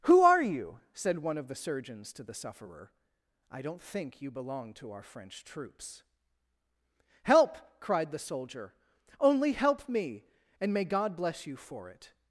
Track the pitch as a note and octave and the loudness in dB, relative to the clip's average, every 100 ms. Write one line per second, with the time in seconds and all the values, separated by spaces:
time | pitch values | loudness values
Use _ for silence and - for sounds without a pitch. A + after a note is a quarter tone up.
0 | - F4+ F4 F4+ B3 C#3+ E2+ A2+ _ - | 8 10 10 8 4 -2 -6 -12 _ -4
1 | F#3+ E3+ D#3 D3+ C3 C3+ - C3+ B2 A2 | -2 -2 -2 -4 -6 -8 -6 -6 -8 -14
2 | G#2 - A#2 G#2+ A2+ G2+ G2 D#2 F#2+ _ | -14 -14 -14 -12 -12 -12 -18 -18 -20 _
3 | _ _ _ _ _ C3 C#3 F3+ - G3+ | _ _ _ _ _ -10 -10 -10 -10 -8
4 | C#3+ - C#3 B2 B2+ C3+ A2+ G#2+ A#2+ G2+ | -8 -10 -10 -8 -8 -8 -10 -14 -12 -14
5 | - B2 G2 - - D#3+ B2 - - - | -14 -18 -16 -18 -14 -12 -12 -14 -16 -16
6 | _ _ _ _ _ _ _ _ _ _ | _ _ _ _ _ _ _ _ _ _
7 | _ _ - D#4 C4+ - - _ - F3+ | _ _ 6 6 6 0 -20 _ -2 0
8 | D#3+ D3 - C#3 B2+ C3 F#2+ _ _ _ | 0 -6 -8 -8 -8 -12 -14 _ _ _
9 | _ - C#4 C#4 D4 - C#4+ C#4+ - A#3+ | _ 4 4 6 2 2 2 2 -2 -2
10 | D#3+ G#2 _ _ _ _ G3+ G3+ F3+ G3 | -2 -8 _ _ _ _ 0 0 0 0
11 | G#3+ E3+ F3 D#3+ - C3 - B2 F2+ F#2+ | -2 -2 -4 -4 -12 -12 -12 -14 -14 -18
12 | - _ _ | -20 _ _